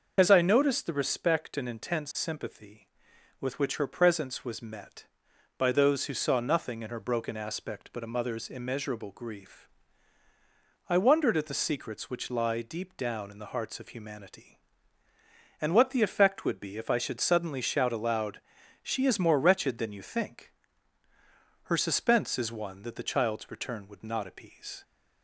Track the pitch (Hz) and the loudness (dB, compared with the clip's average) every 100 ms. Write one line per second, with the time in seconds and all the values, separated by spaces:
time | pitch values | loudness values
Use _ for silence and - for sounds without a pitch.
0 | _ - 185 190 175 226 294 - - 143 | _ 2 8 8 8 4 4 0 -2 -2
1 | 135 - 170 160 - - 123 113 - 165 | -2 0 2 0 -2 -6 -6 -8 -4 -4
2 | 147 - - 156 117 - 104 107 _ _ | -4 -6 -6 -4 -8 -10 -20 -20 _ _
3 | _ - _ _ 135 - 139 - 139 - | _ -20 _ _ -6 -2 -2 0 -4 6
4 | 180 165 131 - 127 113 113 107 - - | 6 6 -4 -6 -8 -8 -8 -10 -12 -18
5 | - _ _ _ _ _ 127 127 143 139 | -20 _ _ _ _ _ 2 6 6 4
6 | - 127 - 127 123 160 - 113 110 117 | -2 -2 0 0 2 0 0 -6 -6 -6
7 | 104 120 117 110 107 - - 104 - 120 | 0 0 0 -6 -6 -6 -8 -10 -10 -10
8 | 113 120 120 113 - 139 123 139 143 117 | -4 -2 -2 -4 -6 -8 -4 -4 -2 -4
9 | 104 - 117 101 98 - - _ _ _ | -6 -8 -10 -10 -14 -20 -20 _ _ _
10 | _ _ _ _ _ _ _ _ - 180 | _ _ _ _ _ _ _ _ 0 4
11 | 214 320 294 170 147 139 - 143 - 107 | 6 4 4 2 -2 -4 -2 -4 -4 -10
12 | - 123 - 120 117 113 113 165 185 - | -8 -8 -4 0 0 -2 -4 -8 -8 -6
13 | 120 113 101 104 107 127 110 - - 117 | -4 -4 -8 -12 -6 -6 -6 -8 -12 -12
14 | 107 107 98 - - _ _ _ _ _ | -12 -14 -16 -20 -20 _ _ _ _ _
15 | _ _ _ - _ _ 156 185 262 254 | _ _ _ -20 _ _ 2 4 4 2
16 | 208 - 196 - - 107 98 104 - 123 | 0 4 4 4 -4 -2 -6 -6 -2 -2
17 | - 120 - 175 170 139 123 147 127 113 | -2 -4 2 2 2 -4 -2 0 0 0
18 | 117 113 107 104 _ _ - _ - - | 0 0 -2 -6 _ _ -20 _ -8 0
19 | 269 202 175 147 156 190 139 117 110 101 | 2 4 4 6 6 4 0 -2 -6 -6
20 | - 233 202 - - _ _ _ _ _ | -6 -6 -6 -10 -20 _ _ _ _ _
21 | _ _ _ _ _ _ - 165 - - | _ _ _ _ _ _ -2 -2 0 0
22 | - 233 127 - 110 113 101 95 113 113 | 4 4 2 -4 -4 -4 -8 -6 -8 -6
23 | 110 143 120 107 - - - 110 98 101 | -2 0 0 0 -8 -10 -8 -8 -10 -12
24 | 110 113 95 - 104 - - - - _ | -6 -4 -4 -12 -20 -16 -14 -14 -18 _
25 | _ _ | _ _